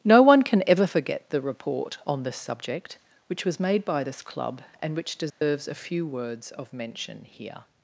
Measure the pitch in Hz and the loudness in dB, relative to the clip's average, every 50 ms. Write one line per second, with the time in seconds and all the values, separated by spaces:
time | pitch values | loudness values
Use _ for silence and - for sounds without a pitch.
0 | _ 214 220 240 262 277 285 269 262 - - 190 - - 180 175 196 175 - - | _ 8 8 10 10 10 8 8 6 4 2 2 6 4 4 4 4 2 2 -2
1 | 143 - 156 143 - _ - 143 135 139 131 _ - 151 135 131 - - - - | -2 -2 -6 -6 -6 _ -4 -4 -2 -4 -8 _ -6 -4 -4 -4 -4 -6 -10 -10
2 | - - 147 135 127 127 117 - - - 117 110 - - 123 170 _ - - _ | -4 -4 -4 -2 -4 -6 -8 -8 -10 -10 -10 -8 -8 -8 -8 -10 _ -14 -20 _
3 | _ _ _ _ _ _ 180 - - 185 160 - 185 185 202 208 202 - 160 143 | _ _ _ _ _ _ -10 -4 -4 -4 -2 -2 0 0 0 0 0 -2 -2 -2
4 | 131 135 131 - - - - 143 123 120 123 131 - - - _ - 156 156 160 | -2 -4 -8 -12 -16 -12 -8 -6 -6 -6 -6 -10 -16 -20 -12 _ -6 -4 -4 -6
5 | 165 - - - 170 151 _ _ 156 147 147 143 143 - 143 - - - 175 170 | -6 -8 -8 -6 -8 -8 _ _ -2 -2 -2 -2 -6 -12 -12 -12 -10 -6 -4 -4
6 | 170 156 135 123 120 120 117 117 117 - - - 131 - - 123 117 113 117 - | -4 -4 -6 -8 -8 -8 -8 -10 -12 -16 -14 -14 -14 -12 -10 -10 -10 -10 -10 -12
7 | - - 110 104 - - _ - 110 95 - - - _ _ _ | -12 -12 -12 -18 -18 -20 _ -16 -14 -14 -14 -16 -20 _ _ _